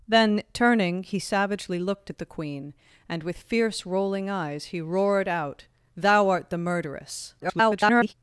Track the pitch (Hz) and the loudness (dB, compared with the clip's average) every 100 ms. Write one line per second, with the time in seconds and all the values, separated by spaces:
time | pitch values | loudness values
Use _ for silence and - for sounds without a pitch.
0 | - 226 220 208 - - 240 233 180 180 | 4 4 6 2 -2 2 4 4 2 -2
1 | 185 196 - 196 196 202 - 175 180 196 | -4 -6 -2 -2 -2 -4 -6 -4 -4 -6
2 | - - 165 - 151 143 143 - _ _ | -10 -14 -12 -10 -10 -10 -14 -18 _ _
3 | - 170 160 - - 233 226 - 180 185 | -12 -8 -8 -10 -2 0 0 -2 -4 -2
4 | 196 196 196 196 151 147 - 175 160 185 | -2 -2 -4 -4 -6 -8 -8 -10 -2 0
5 | 202 196 190 170 143 - - _ _ - | 2 2 0 -4 -4 -10 -20 _ _ -2
6 | 196 208 196 175 - 170 175 175 156 - | 4 4 4 2 -2 -6 -2 -4 -4 -12
7 | 143 - - _ 175 190 226 202 214 240 | -12 -14 -16 _ -6 2 2 4 4 4
8 | 220 - | 2 -4